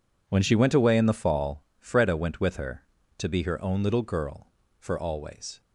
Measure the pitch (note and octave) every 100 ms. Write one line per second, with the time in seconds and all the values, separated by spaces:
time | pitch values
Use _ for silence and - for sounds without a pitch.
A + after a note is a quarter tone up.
0 | _ _ _ G2 G2 A2 C3 D3+ A#2 A2+
1 | A2 G#2+ F2 D2 C#2+ D2 _ _ - B2
2 | G#2+ D#2+ E2+ - F#2 - C2+ B1+ _ _
3 | _ - E2+ F2 F2+ D2 F#2+ F#2+ G2+ A#2
4 | A2 F2 C#2+ - - _ _ _ - F2
5 | E2+ D#2 D2 - - - _